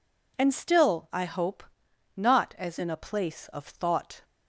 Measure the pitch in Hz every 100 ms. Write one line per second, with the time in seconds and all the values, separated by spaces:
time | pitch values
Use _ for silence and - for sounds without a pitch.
0 | _ _ _ - 277 - - 349 277 165
1 | - 175 175 - 175 - - _ _ _
2 | _ - 214 254 - - 180 165 175 160
3 | - 214 175 - - 143 - - 175 165
4 | - - _ _